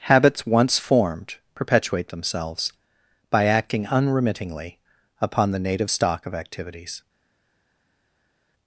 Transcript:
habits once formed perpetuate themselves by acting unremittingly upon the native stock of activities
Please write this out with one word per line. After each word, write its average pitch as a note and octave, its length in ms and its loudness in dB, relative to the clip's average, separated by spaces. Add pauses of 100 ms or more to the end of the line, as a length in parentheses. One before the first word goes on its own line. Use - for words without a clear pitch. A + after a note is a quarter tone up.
habits C3+ 400 6
once A#2 340 2
formed F#2 560 0 (180)
perpetuate - 560 0
themselves E2 640 -8 (560)
by G#2 160 4
acting G#2+ 400 0
unremittingly A2+ 920 -2 (420)
upon G#2 300 2
the F#2+ 80 -2
native F#2+ 320 -2
stock - 360 -2
of F#2 80 -8
activities E2+ 680 -12 (1600)